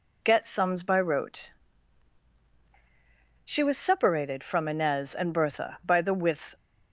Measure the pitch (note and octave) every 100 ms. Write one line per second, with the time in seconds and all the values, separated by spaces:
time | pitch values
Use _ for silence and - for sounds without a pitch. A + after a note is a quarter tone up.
0 | _ _ - A3+ - - F#3 F3+ F3+ F#3+
1 | F3+ C#3+ - - - _ _ _ _ _
2 | _ _ _ _ _ _ _ _ _ _
3 | _ _ _ _ - - C#4+ C#4 - F#4+
4 | G#3 D#3+ C#3+ C3+ - F3 D#3 D#3 D#3 C#3+
5 | C#3 - F3 E3 D3+ - - - - F3
6 | F3 F#3+ E3+ D3+ - - _ _ _